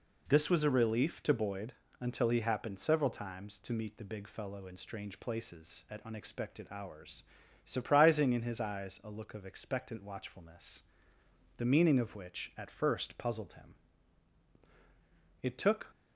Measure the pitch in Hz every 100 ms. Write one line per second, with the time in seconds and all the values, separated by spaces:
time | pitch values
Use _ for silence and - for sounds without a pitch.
0 | _ _ - 147 - 165 147 131 117 113
1 | 143 - - 117 104 98 117 - _ _
2 | 123 - 117 120 113 107 110 98 - 156
3 | 139 - 98 92 101 - - 117 110 -
4 | 101 107 101 - 101 101 95 92 - 104
5 | 104 - - 113 - 82 78 - - 107
6 | 113 110 - - 107 - 92 101 98 76
7 | - - _ - - _ - 131 - 143
8 | 165 147 139 120 120 117 107 101 98 -
9 | 107 104 107 110 95 - - 127 - 113
10 | 101 98 - - 82 85 - - _ _
11 | _ _ _ _ _ - 120 143 170 135
12 | 113 104 90 - - - 104 - 151 107
13 | - - 120 107 98 82 78 - _ _
14 | _ _ _ _ _ _ _ - _ _
15 | _ _ _ _ 127 - 202 214 - _
16 | _